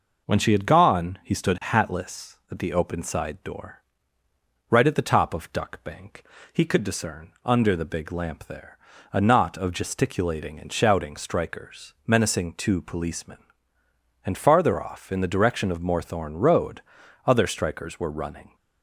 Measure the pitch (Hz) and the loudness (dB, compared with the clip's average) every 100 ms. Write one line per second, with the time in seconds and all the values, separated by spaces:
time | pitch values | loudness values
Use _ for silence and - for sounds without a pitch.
0 | _ _ - 107 - 104 104 160 170 92 | _ _ 0 2 4 2 4 6 6 4
1 | 85 95 - 104 - 90 - 117 98 90 | -2 -8 -4 -2 0 -2 0 0 0 -4
2 | - - - _ _ - 90 85 82 85 | -8 -14 -18 _ _ -8 -2 -2 -2 -6
3 | - 87 78 78 - - - - _ _ | -6 -4 -6 -8 -12 -12 -14 -20 _ _
4 | _ _ _ _ _ _ _ 117 143 151 | _ _ _ _ _ _ _ 4 6 2
5 | - 113 85 82 - - 80 - - 82 | 2 2 2 -4 -6 -8 -8 -12 -14 -14
6 | 95 - _ - - - 165 175 98 - | -18 -20 _ -20 -8 -2 0 0 0 -6
7 | 82 78 82 _ 120 120 107 87 76 82 | -10 -12 -18 _ 0 4 4 2 -2 -6
8 | 78 87 85 73 - 73 - - _ - | -6 -6 -6 -8 -14 -16 -16 -20 _ -20
9 | - 101 104 123 82 - 92 85 - - | -4 0 4 4 2 -2 -4 -4 -6 -2
10 | 131 - 87 78 76 76 78 - 113 95 | -2 -2 -2 -4 -8 -12 -10 0 4 4
11 | 73 76 - 92 82 - - - - _ | 0 -12 -6 -4 -4 -8 -16 -20 -20 _
12 | - 113 107 - 87 - - 90 - 87 | 2 2 4 0 -4 -4 0 0 -2 -6
13 | 85 82 - - _ _ _ _ _ _ | -6 -6 -14 -20 _ _ _ _ _ _
14 | _ _ - 92 - 165 151 82 - - | _ _ -8 0 4 6 4 -2 -6 -14
15 | - 95 90 95 113 - 98 85 90 85 | -6 -2 0 2 2 2 -4 -2 -2 -2
16 | - 85 78 78 135 151 - - _ _ | -2 -8 -8 0 4 4 0 -10 _ _
17 | - _ - 123 90 - 80 - 82 - | -20 _ 2 2 2 -2 -6 -6 -14 -8
18 | 82 76 71 78 78 _ _ _ | -8 -6 -10 -10 -20 _ _ _